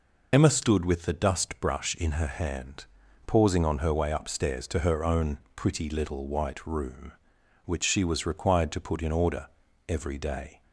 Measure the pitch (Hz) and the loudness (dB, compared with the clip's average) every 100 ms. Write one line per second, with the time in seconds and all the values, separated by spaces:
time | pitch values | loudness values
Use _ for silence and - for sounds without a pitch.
0 | _ _ _ 135 156 - - 98 87 85 | _ _ _ 6 6 6 4 4 4 0
1 | - 80 101 90 - - 82 69 - - | 0 0 0 0 -4 -4 -2 -2 -6 -4
2 | 80 76 76 - 80 67 65 71 - - | -2 0 -4 -4 -6 -6 -10 -16 -20 -20
3 | - _ - 113 107 90 80 73 82 76 | -20 _ 2 4 6 4 2 0 0 0
4 | 76 76 - - 80 64 - 82 85 78 | 0 -4 -6 -4 -4 -4 -4 0 0 0
5 | 82 82 78 73 _ - 101 - 78 76 | 2 2 0 -4 _ -4 -4 -2 -4 -4
6 | 76 69 69 73 73 67 80 80 65 67 | -4 -6 -4 -2 -4 -6 -6 -4 -6 -10
7 | 69 - _ _ _ _ - 82 - 107 | -18 -20 _ _ _ _ -6 -2 0 0
8 | 87 78 - 76 98 90 78 - - 82 | 0 0 -2 -2 2 4 2 -4 -6 -4
9 | 80 80 87 71 - _ _ _ - 82 | -2 2 2 0 -10 _ _ _ -6 -4
10 | 71 69 73 67 - - _ | -4 -6 -6 -6 -10 -18 _